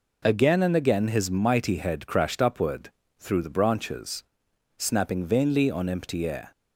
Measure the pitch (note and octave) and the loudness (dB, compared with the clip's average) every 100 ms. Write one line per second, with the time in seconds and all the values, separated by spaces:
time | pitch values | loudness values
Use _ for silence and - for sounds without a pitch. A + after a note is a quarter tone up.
0 | _ _ A2+ G#2+ C3+ F3+ F#3 E3+ C3 G2+ | _ _ 0 4 4 4 2 2 2 2
1 | A2 A2 F#2 F#2 A2+ B2 A2+ E2+ F#2 D#2 | 2 0 0 0 2 2 0 -2 -2 -6
2 | - G2 D#2 - B2+ - D#2+ C2+ - _ | -2 0 0 0 -2 0 -4 -4 -12 _
3 | _ _ - F#2+ D#2+ E2+ G#2+ A2 - B1 | _ _ -4 -2 -2 2 2 2 -6 -10
4 | G#1+ - _ _ _ _ _ _ - G#2+ | -10 -12 _ _ _ _ _ _ -2 0
5 | F#2+ F#2 E2+ A#2 C#3+ C#3+ C#3 F2 F#2 F2+ | 0 -4 0 0 2 0 0 -2 -4 -4
6 | - F2 E2 C2+ - _ _ | -6 -4 -4 -6 -12 _ _